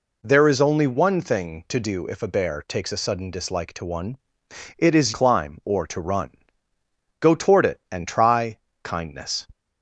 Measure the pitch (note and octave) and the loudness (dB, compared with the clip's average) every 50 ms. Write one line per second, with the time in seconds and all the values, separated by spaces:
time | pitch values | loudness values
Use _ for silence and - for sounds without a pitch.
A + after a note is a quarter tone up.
0 | _ _ _ _ - A2+ C#3 C#3+ D3+ D3+ C#3 A#2+ C#3+ D3 D3+ D3+ D3+ C3+ B2 C3 | _ _ _ _ 0 4 4 6 6 4 4 4 2 2 2 2 0 0 2 0
1 | E3+ G3 G3 F3 - - B2 G2 F2 E2 D#2+ D#2+ - _ - B2+ G2+ A2 G2 F2+ | 0 2 0 -2 -2 -2 -2 -2 -2 -6 -10 -14 -10 _ -6 -4 -2 -2 -4 -4
2 | E2 - G#2+ - A#2 G2 - G#2 F#2 E2+ D2+ D2 - - - A2 F#2+ - G2+ - | -6 -8 -8 -8 -8 -4 -2 -2 -2 -2 -4 -6 -10 -6 -8 -6 -6 -6 -8 -6
3 | - - G#2 F2+ F#2+ F#2 F2 F#2 - - F#2 F2 E2+ - - - G#2 F2 F2 E2 | -4 -4 -4 -4 -6 -8 -8 -8 -8 -6 -6 -6 -6 -8 -12 -12 -8 -6 -6 -6
4 | F2 G#2+ C3 _ _ _ _ _ _ _ - - - - - - D#3 E3+ D3+ D#3 | -6 -8 -10 _ _ _ _ _ _ _ -20 -20 -20 -20 -4 0 2 4 4 4
5 | C#3 A2 A2+ - B2+ B2+ A#2 F#2+ D2+ D2 D2+ - _ G2 G2+ F#2 E2 - - F#2+ | 2 2 0 2 2 2 2 2 -2 -6 -14 -12 _ -2 -2 -2 -2 -4 -8 -8
6 | D#2+ F2 G2 G2 D#2 B1 _ _ _ _ _ _ _ _ _ _ _ _ _ _ | -4 -2 -2 -2 -4 -6 _ _ _ _ _ _ _ _ _ _ _ _ _ _
7 | _ _ _ _ - D#3+ E3 D#3+ - - G3 F#3+ D#3 F#2 - _ _ _ F#2 F2+ | _ _ _ _ 4 4 4 4 4 4 6 6 6 2 -2 _ _ _ -8 -8
8 | E2+ - - - A2+ A#2 A#2+ A#2+ A#2 A2+ G#2 _ _ _ _ _ _ - - E2+ | -8 -4 2 4 4 4 4 2 0 -4 -8 _ _ _ _ _ _ -8 -6 -6
9 | E2+ D#2 C#2+ C2+ - - - - - _ - _ _ _ _ _ | -6 -8 -12 -14 -10 -8 -8 -8 -10 _ -20 _ _ _ _ _